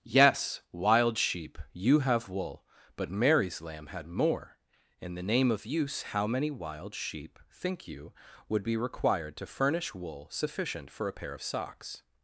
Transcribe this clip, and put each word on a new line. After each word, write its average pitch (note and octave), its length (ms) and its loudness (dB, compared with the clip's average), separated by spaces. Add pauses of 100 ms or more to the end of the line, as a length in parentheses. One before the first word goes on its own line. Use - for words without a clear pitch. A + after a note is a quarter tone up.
"Yes, C3 580 6 (100)
wild A2+ 480 4
sheep, - 400 -4 (140)
you A#2 260 4
HAVE B2+ 280 2
wool; F2+ 380 -4 (300)
but E2+ 160 -4
Mary's A2 500 2
lamb D#2 240 -8
had E2 220 -8
more. G2+ 500 0 (420)
In F2+ 140 -6
the F2 80 -6
name A#2+ 300 4
of G#2+ 120 0
use, C#3+ 380 -4
how G#2 240 -2
many C3 240 0
wild F2 460 -8
sheep, - 420 -10 (140)
think - 360 -6
you, D2 240 -10 (380)
would G#2 160 2
be A2+ 140 0
required G2+ 580 0
to F#2+ 100 -8
furnish D3 480 0
wool E2 360 -8
sufficient C#3+ 600 -4
for G2+ 200 -4
a - 40 -10
pair D2 200 -8
of C#2 80 -12
socks?" - 640 -8 (200)